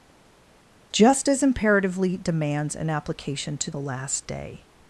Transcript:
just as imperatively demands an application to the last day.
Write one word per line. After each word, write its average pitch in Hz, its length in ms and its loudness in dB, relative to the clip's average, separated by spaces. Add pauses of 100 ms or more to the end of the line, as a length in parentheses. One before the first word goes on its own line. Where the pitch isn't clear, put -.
(920)
just 269 380 6
as 277 160 2
imperatively 190 720 2
demands 151 580 -2
an 156 140 -4
application 147 680 -6
to - 140 -6
the 151 120 -8
last 135 480 -6
day. 139 360 -10 (260)